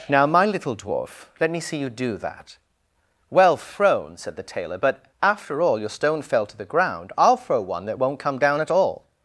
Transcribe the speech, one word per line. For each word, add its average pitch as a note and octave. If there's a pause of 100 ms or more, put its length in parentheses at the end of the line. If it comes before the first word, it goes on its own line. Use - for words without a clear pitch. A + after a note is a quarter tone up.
"Now, C#3+
my E3+
little E3+
dwarf, E2 (120)
let D#3+
me E3+
see D#3+
you C#3
do A#2
that." - (720)
"Well F3
thrown," A2
said -
the F#2+
Tailor; F2+
"but, C3 (180)
after F#3+
all, D3+
your G#2
stone D3+
fell A2+
to -
the G#2+
ground; G2+
I'll G#3+
throw D3
one F#2
that G#2+
won't C3
come C#3
down D3
at D#3
all." D#3+ (180)